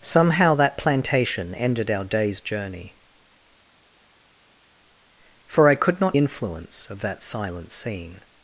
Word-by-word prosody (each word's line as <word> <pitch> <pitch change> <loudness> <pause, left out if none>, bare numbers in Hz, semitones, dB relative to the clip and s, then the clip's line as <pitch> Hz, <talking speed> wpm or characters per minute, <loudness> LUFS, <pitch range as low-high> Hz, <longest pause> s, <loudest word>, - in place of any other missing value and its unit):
Somehow 165 0 +5
that 145 -1 +2
plantation 130 - 0
ended 115 +1 -2
our 100 -2 -2
day's 100 0 -2
journey; 100 -4 -8 2.5
for 150 -2 +6
I 140 - +6
could 180 +5 0
not 185 -6 +2
influence 85 - -3
of - - -13
that - - -6
silent 90 -6 -3
scene. 90 -5 -5
115 Hz, 115 wpm, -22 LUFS, 95-145 Hz, 2.5 s, for